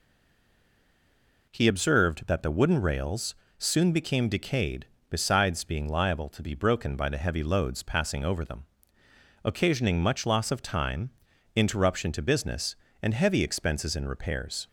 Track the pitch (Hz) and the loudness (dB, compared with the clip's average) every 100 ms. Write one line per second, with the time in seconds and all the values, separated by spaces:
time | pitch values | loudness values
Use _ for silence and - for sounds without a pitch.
0 | _ _ _ _ _ _ _ _ _ _ | _ _ _ _ _ _ _ _ _ _
1 | _ _ _ _ _ - 113 98 - 135 | _ _ _ _ _ 4 4 4 4 4
2 | 87 80 - 87 80 78 151 165 90 67 | 4 2 -2 0 0 2 4 4 2 0
3 | 69 107 - - _ _ - 156 175 165 | -2 -4 -8 -10 _ _ -2 2 4 2
4 | 156 135 117 101 - 135 80 65 - _ | 0 0 0 -2 -2 -2 -2 -4 -12 _
5 | _ 85 - 98 98 85 - 80 73 78 | _ -4 2 4 2 0 -4 -4 -2 0
6 | 95 78 73 - 78 69 104 120 - 69 | 0 0 -6 -10 -10 -2 0 0 -2 -2
7 | 71 69 85 80 76 95 69 64 - 82 | -2 -2 -2 -2 0 0 0 -4 -4 -4
8 | 76 73 76 90 - 58 - _ _ _ | -2 -4 -4 -4 -6 -10 -14 _ _ _
9 | _ _ _ _ - - 175 135 117 85 | _ _ _ _ -6 0 0 2 2 4
10 | 90 131 117 110 110 123 - 87 65 69 | 2 0 0 0 0 -6 -4 -2 -2 -4
11 | 123 _ _ _ _ - 107 104 92 - | -8 _ _ _ _ 0 2 4 2 2
12 | 87 76 76 147 - 60 - - _ _ | -4 -2 0 0 0 -4 -6 -8 _ _
13 | 113 113 196 165 78 - 85 73 78 78 | -2 2 2 2 0 0 -2 -2 -2 -4
14 | 69 67 - 69 - - - | -4 -6 -4 -4 -6 -10 -10